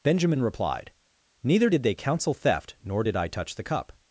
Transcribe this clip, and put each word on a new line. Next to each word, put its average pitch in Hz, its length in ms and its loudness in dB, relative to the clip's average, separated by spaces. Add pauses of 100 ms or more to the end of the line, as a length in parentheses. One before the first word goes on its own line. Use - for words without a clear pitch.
Benjamin 165 380 2
replied: 85 500 -2 (520)
"Neither 214 260 4
did 156 160 2
they 107 100 2
counsel 147 400 -2
theft, - 500 -2
nor 101 200 -2
did 104 160 0
I 87 100 0
touch - 280 -6
the - 80 -10
cup." - 300 -6 (180)